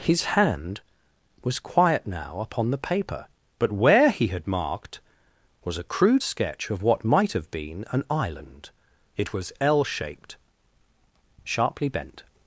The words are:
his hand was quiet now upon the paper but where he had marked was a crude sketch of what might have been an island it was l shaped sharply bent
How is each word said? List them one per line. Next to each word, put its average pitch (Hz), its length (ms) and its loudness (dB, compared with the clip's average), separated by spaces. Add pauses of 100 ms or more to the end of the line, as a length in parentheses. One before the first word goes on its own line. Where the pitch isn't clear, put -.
his 170 220 2
hand 98 580 0 (600)
was 127 160 -4
quiet 170 480 2
now 85 320 -6
upon 113 320 -2
the 135 60 -2
paper 175 500 -4 (320)
but 117 120 2
where 156 380 6
he 127 180 0
had 87 200 -4
marked 87 520 -4 (640)
was 82 140 -4
a 85 60 -8
crude 247 400 4
sketch - 500 -4
of 98 120 -2
what 113 220 2
might 175 280 2
have 85 180 -4
been 80 400 -8
an 127 180 0
island 71 600 -6 (460)
it - 160 -2
was 95 280 -6
l 147 220 4
shaped - 540 -8 (1040)
sharply - 460 -2
bent 73 340 -6 (240)